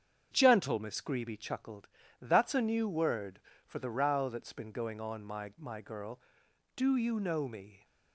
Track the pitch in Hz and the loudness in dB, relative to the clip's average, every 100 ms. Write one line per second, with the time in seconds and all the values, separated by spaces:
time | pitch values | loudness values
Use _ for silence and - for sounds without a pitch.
0 | _ _ _ - 262 226 - 113 107 - | _ _ _ 6 8 8 6 -2 -2 -8
1 | - 131 117 107 - - - 104 - _ | -4 -2 -2 -8 -6 -8 -6 -14 -16 _
2 | - _ 123 175 240 269 220 226 220 160 | -20 _ 4 4 4 0 0 0 0 0
3 | 160 117 101 92 - - _ 139 127 117 | 2 0 -4 -10 -20 -20 _ -6 -4 0
4 | 143 143 135 117 - - 110 107 113 110 | 2 2 0 -4 -10 -10 -8 -6 -6 -6
5 | 110 110 104 104 104 104 143 110 107 107 | -6 -8 -6 -8 -8 -10 -10 -10 -8 -8
6 | 104 123 _ _ _ _ _ - 262 262 | -8 -12 _ _ _ _ _ -2 0 2
7 | 233 220 190 160 139 110 98 95 _ _ | 0 0 0 0 -2 -6 -14 -20 _ _
8 | _ | _